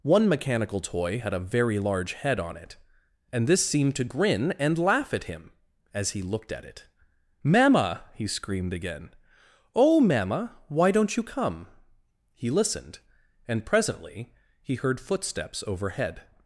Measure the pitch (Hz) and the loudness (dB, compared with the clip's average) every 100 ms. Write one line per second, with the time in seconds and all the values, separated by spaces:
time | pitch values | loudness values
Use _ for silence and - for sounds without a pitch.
0 | 135 196 214 147 139 117 104 98 - 87 | 6 6 6 2 0 -2 0 -4 -4 -2
1 | 87 113 107 92 90 120 120 104 101 95 | -2 -2 -4 -6 -2 0 2 2 0 0
2 | 90 - 139 110 85 80 85 - _ _ | -2 -4 -2 -2 -4 -10 -18 -20 _ _
3 | _ _ _ 123 117 123 - 151 139 135 | _ _ _ -2 2 2 2 2 2 0
4 | 123 127 202 104 147 - 143 165 175 247 | -4 0 0 2 0 0 0 2 2 0
5 | 277 104 - 80 80 _ _ _ _ 101 | -2 -6 -6 -12 -14 _ _ _ _ -6
6 | 98 104 92 110 - 62 71 - - _ | -4 -4 -6 -6 -6 -12 -12 -20 -20 _
7 | _ _ _ _ 139 208 269 220 95 85 | _ _ _ _ 2 6 6 6 4 -2
8 | - - 104 - - 95 90 90 90 76 | -10 -8 -6 -6 -4 -4 -2 -4 -6 -8
9 | 78 - _ _ _ _ _ - 294 330 | -14 -20 _ _ _ _ _ 2 4 6
10 | 226 123 95 139 233 - _ 147 185 208 | 6 4 2 -2 -4 -12 _ 2 4 4
11 | 214 - 220 - 196 82 87 - _ _ | 2 -2 -6 -4 -4 -4 -14 -20 _ _
12 | _ _ _ _ 117 160 214 - 65 - | _ _ _ _ -2 0 -2 -4 -12 -20
13 | _ _ _ _ - 113 - 214 214 80 | _ _ _ _ -4 -4 2 2 2 -6
14 | 82 90 120 _ _ _ - 127 131 127 | -10 -14 -14 _ _ _ -6 -2 -2 -2
15 | - 190 - - - - - 92 98 - | -4 -4 -4 -8 -8 -8 -6 -4 -4 -4
16 | 110 - - _ | -6 -6 -20 _